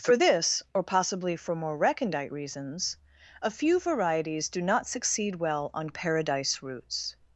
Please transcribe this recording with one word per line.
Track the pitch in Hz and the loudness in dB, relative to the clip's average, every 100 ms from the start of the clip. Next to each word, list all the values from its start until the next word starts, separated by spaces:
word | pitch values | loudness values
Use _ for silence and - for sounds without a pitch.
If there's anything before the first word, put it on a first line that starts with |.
For | - 240 | 6 6
this, | 349 180 160 - - | 8 6 2 -2 -2
or | 196 | -4
possibly | 180 185 185 190 180 170 | 2 2 2 -2 -2 -4
for | - | -4
more | 165 160 147 | -4 -4 2
recondite | 214 294 220 147 139 | 2 2 -2 -2 -4
reasons, | 147 143 139 139 165 - - - _ - - | -6 -8 -8 -8 -6 -6 -8 -18 _ -20 -6
a | 220 | -6
few | 214 302 359 | 0 2 2
varieties | 349 285 175 160 160 156 151 | 2 0 2 0 0 -4 -4
do | 185 | -2
not | 180 240 | 2 2
succeed | 254 247 - - 208 180 | 0 -4 -2 -2 -2 -2
well | 165 151 143 | -2 0 -2
on | - 156 | -6 -6
Paradise | - 170 160 156 139 135 - | -4 0 0 2 0 0 -4
roots. | 135 127 _ - - - _ | -6 -10 _ -8 -8 -12 _